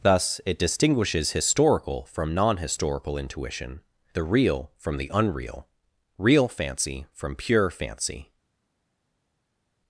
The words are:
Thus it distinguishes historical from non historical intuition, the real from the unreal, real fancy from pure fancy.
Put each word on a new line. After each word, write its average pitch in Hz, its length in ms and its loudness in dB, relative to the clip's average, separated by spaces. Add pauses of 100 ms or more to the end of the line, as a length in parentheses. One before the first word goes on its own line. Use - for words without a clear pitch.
Thus - 440 4
it 90 140 -2
distinguishes 98 720 2
historical 80 720 0
from 80 280 -4
non 101 240 2
historical 73 600 -4
intuition, 67 640 -10 (320)
the 82 100 -2
real 82 540 0
from 78 200 -6
the 67 140 -6
unreal, 82 560 -2 (500)
real 123 300 6
fancy 69 640 -6
from 71 240 -8
pure 104 340 2
fancy. - 640 -10 (1600)